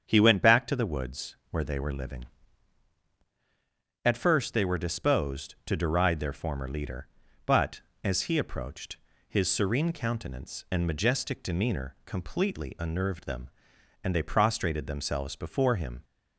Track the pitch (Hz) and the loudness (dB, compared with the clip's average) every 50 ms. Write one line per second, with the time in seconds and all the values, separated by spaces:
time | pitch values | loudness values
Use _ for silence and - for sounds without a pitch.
0 | _ - - 107 104 117 107 92 - 110 113 127 - - 139 120 117 87 76 67 | _ 4 6 8 8 8 6 8 8 6 6 6 4 -2 -2 -2 0 -2 -2 -2
1 | 64 64 64 - - - - _ _ _ - 82 73 71 73 67 69 73 69 67 | -4 -4 -6 -10 -12 -14 -16 _ _ _ -4 -2 -2 0 -2 -2 -2 -2 -2 -4
2 | 67 65 65 64 60 - _ _ - _ _ _ _ _ _ _ _ _ _ _ | -6 -8 -8 -12 -12 -14 _ _ -20 _ _ _ _ _ _ _ _ _ _ _
3 | _ _ _ _ _ _ _ _ _ _ _ _ _ _ _ _ _ _ _ _ | _ _ _ _ _ _ _ _ _ _ _ _ _ _ _ _ _ _ _ _
4 | _ 120 117 - - 180 165 143 120 - - 117 98 90 90 82 90 85 - - | _ 0 0 2 2 4 4 4 2 0 0 0 2 2 0 0 0 -4 -4 -2
5 | - 143 139 104 73 69 69 67 - - - _ _ - 101 78 85 78 80 87 | 0 2 2 2 0 -2 -4 -6 -10 -12 -18 _ _ -4 -2 0 0 2 2 4
6 | 92 90 85 76 76 71 69 - - 80 73 67 67 65 69 73 73 65 64 64 | 4 4 2 0 -2 -4 -4 -4 -6 -4 -4 -4 -6 -6 -4 -6 -6 -6 -8 -12
7 | - _ _ - _ _ _ _ _ - 135 110 76 71 - - _ _ _ _ | -12 _ _ -20 _ _ _ _ _ 2 2 2 2 0 -4 -16 _ _ _ _
8 | - 101 92 - - - 165 160 - - - 71 62 65 69 - - - - _ | -2 -2 -2 -2 -2 -2 -2 -2 -2 -2 -4 -6 -6 -6 -10 -12 -14 -14 -14 _
9 | _ _ _ _ _ _ - 107 92 - - - 104 95 113 135 160 170 165 - | _ _ _ _ _ _ 0 0 0 2 0 0 0 0 2 0 0 -2 -4 -4
10 | - 113 120 117 - 65 65 64 - - - - - _ 92 85 87 82 80 73 | -4 -4 -4 -4 -6 -8 -8 -8 -10 -12 -14 -16 -6 _ 0 0 0 0 0 2
11 | 98 117 135 - - - 135 - - - 87 87 107 123 98 69 65 65 - _ | 2 0 0 0 -4 -6 -8 -6 -4 -2 0 0 0 0 0 -2 -4 -8 -10 _
12 | _ - - 92 85 - - 170 190 208 - - 76 65 - - 85 80 82 90 | _ -6 -6 -6 -6 -4 -2 0 0 0 -2 -4 -8 -8 -6 -4 -4 -2 -2 0
13 | 92 98 92 - - - 65 62 64 - _ _ _ _ _ _ _ _ _ _ | -2 -2 -2 -4 -6 -6 -6 -6 -8 -14 _ _ _ _ _ _ _ _ _ _
14 | - 95 90 85 78 - - 110 104 113 - - - 85 76 76 71 - 71 71 | -2 0 0 0 0 2 4 4 4 4 2 0 -2 -2 -2 -2 -4 -4 -6 -6
15 | - - 73 69 69 67 - _ 85 82 - - 135 127 120 95 78 64 60 65 | -4 -4 -2 -2 -4 -6 -8 _ -10 -6 -2 0 2 2 2 0 -2 -6 -8 -10
16 | - _ _ _ _ _ _ | -14 _ _ _ _ _ _